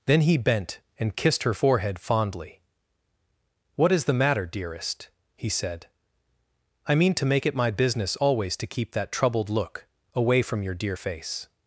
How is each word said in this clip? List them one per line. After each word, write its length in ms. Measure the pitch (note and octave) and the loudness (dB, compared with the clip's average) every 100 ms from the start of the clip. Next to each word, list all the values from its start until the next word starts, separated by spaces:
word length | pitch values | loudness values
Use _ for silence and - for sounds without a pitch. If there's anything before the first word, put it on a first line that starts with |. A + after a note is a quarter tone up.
Then 160 | - D#3 | 4 4
he 160 | D#3 D#3+ | 6 4
bent 420 | A#2 A2 F2 - _ _ | 2 0 -2 -14 _ _
and 160 | A2+ | -4
kissed 280 | - D#3+ - | 0 0 2
her 100 | B2 | -2
forehead 480 | G#2 C#3 B2 G2+ F#2 | 2 2 2 0 -6
fondly.'' 600 | - A2+ G#2 F2+ D2+ - _ _ _ _ _ _ _ _ _ _ _ | 0 0 0 -4 -12 -16 _ _ _ _ _ _ _ _ _ _ _
What 180 | - E3+ | 0 2
is 120 | F3+ | 2
the 80 | C#3 | 2
matter, 340 | B2+ C#3 B2 E2+ | 2 2 0 -4
dearest?" 640 | G2 F2 E2 - - - _ _ _ | -6 -6 -8 -10 -10 -14 _ _ _
he 120 | A2+ | -6
said." 380 | - F#2 E2+ - _ _ _ _ _ _ _ _ _ - | -4 -6 -8 -16 _ _ _ _ _ _ _ _ _ 0
I 80 | |
mean 200 | D3 F#3 | 4 4
to 100 | F3+ | 2
make 200 | C3+ C#3 | 2 2
it 100 | D3 | 0
my 160 | C3+ A#2+ | 0 -2
business 460 | G2+ B2+ A2 F#2+ | 2 0 0 -4
always 420 | - C#3+ B2 F#2+ - | 0 2 2 -2 -6
to 80 | A2 | -6
keep 260 | - A2+ | -6 -4
that 200 | G#2+ G2 | -4 -6
troubled 380 | - B2+ A2+ G2+ | 0 0 0 -2
look 360 | G#2+ F2+ - _ _ _ | -2 -4 -10 _ _ _
away 280 | B2+ A#2+ B2+ | -2 2 2
from 200 | A#2+ A2 | 2 -4
your 120 | F#2+ | -4
dear 220 | F2+ G#2 | -4 -4
face." 540 | F#2 G2 E2 - - - _ | -4 -6 -8 -10 -12 -14 _